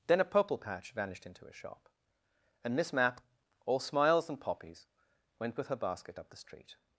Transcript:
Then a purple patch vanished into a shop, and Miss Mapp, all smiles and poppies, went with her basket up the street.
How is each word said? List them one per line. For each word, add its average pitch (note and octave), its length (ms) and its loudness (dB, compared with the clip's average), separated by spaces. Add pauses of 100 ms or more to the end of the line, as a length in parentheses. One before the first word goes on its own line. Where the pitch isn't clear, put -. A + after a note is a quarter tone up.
Then F3 120 6
a F#3 60 4
purple G3 320 2
patch G2 360 -8
vanished G2 320 -4
into - 200 -16
a - 80 -18
shop, - 360 -14 (720)
and A#2+ 120 0
Miss E3 160 0
Mapp, B2 300 2 (440)
all C3 140 2
smiles D3+ 500 4
and C#3+ 100 -6
poppies, - 480 -8 (520)
went A#2 180 -2
with D3 100 -4
her C#3 80 0
basket F#2 440 -4
up D#2+ 120 -14
the - 60 -18
street. - 400 -20 (220)